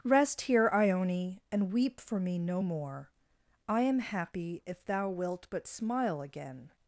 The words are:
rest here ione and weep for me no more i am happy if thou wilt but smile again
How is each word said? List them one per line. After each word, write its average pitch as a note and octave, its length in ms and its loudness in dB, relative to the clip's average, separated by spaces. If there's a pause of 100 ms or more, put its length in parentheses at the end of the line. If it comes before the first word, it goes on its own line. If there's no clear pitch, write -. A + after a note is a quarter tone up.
rest C4+ 380 4
here A3+ 320 4
ione F#3 680 2 (100)
and G3+ 200 0
weep B3 300 0
for - 180 -4
me F3+ 200 -2
no F3+ 240 -2
more D3 500 -6 (560)
i A3 140 2
am C4 180 2
happy F3 680 -4
if F3+ 200 -10
thou G3 240 -2
wilt F3+ 420 -4
but F3+ 160 -6
smile A3+ 540 -2
again C#3 500 -12 (160)